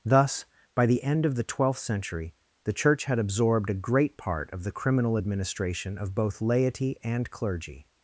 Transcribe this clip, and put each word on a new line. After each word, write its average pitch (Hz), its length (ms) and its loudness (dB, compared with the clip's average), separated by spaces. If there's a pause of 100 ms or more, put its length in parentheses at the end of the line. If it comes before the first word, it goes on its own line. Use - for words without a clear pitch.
Thus 135 420 4 (280)
by 120 140 4
the 120 160 4
end 151 220 2
of 143 100 0
the 120 80 -2
twelfth 131 360 -2
century 87 540 -6 (300)
the 107 100 -2
Church 147 320 2
had 123 140 0
absorbed 110 500 2
a 95 120 -2
great 131 360 2
part 80 340 -4
of 87 120 -8
the 98 80 -4
criminal 120 460 0
administration 98 840 -4
of 98 180 -6
both 107 260 -2
laity 131 640 0
and 117 260 -4
clergy. 82 580 -6 (160)